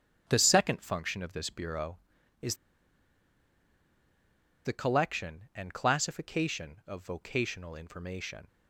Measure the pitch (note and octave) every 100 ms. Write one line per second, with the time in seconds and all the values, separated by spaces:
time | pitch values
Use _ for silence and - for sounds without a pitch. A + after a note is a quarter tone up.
0 | _ _ _ A#2+ - F#3 - A#2 - F2+
1 | E2 G2+ F2 D#2+ D#2 - E2+ D#2+ D#2 F2
2 | _ _ _ _ A#2+ - _ _ _ _
3 | _ _ _ _ _ _ _ _ _ _
4 | _ _ _ _ _ _ - - B2+ C3
5 | E3 - F2 D#2+ G#2 - F#2 - B2 D3
6 | - - - E3 D#3+ - D#2 E2+ - F#2+
7 | - E2+ - B2+ A#2+ - E2+ D#2 E2 F2+
8 | F2 F#2 - - - _